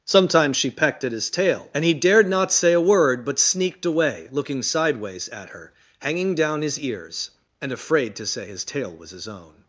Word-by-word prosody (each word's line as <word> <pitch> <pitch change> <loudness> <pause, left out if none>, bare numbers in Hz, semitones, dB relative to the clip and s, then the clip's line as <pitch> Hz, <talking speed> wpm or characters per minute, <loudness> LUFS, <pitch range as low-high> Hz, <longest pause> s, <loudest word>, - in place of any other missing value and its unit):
Sometimes 165 -8 +4
she 135 - +1
pecked 125 - -1
at 130 - -3
his 110 -1 -3
tail, 185 +2 -1
and 145 +3 -2
he 170 0 +4
dared 195 +6 +5
not 190 -1 0
say 175 -2 +5
a 170 - +4
word, 140 -10 +3
but 140 - -4
sneaked 185 0 +2
away, 165 -2 -1
looking 140 -2 -5
sideways 115 - -2
at - - -14
her, - - -18 0.3
hanging 180 +6 -2
down 155 -1 -1
his 150 -1 -3
ears, 140 -4 -7 0.3
and - - -6
afraid - - -2
to - - -10
say - - -4
his 95 -3 -8
tail 135 -2 -7
was 80 0 -18
his 90 +2 -12
own. 85 -7 -16
150 Hz, 205 wpm, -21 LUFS, 120-175 Hz, 0.3 s, dared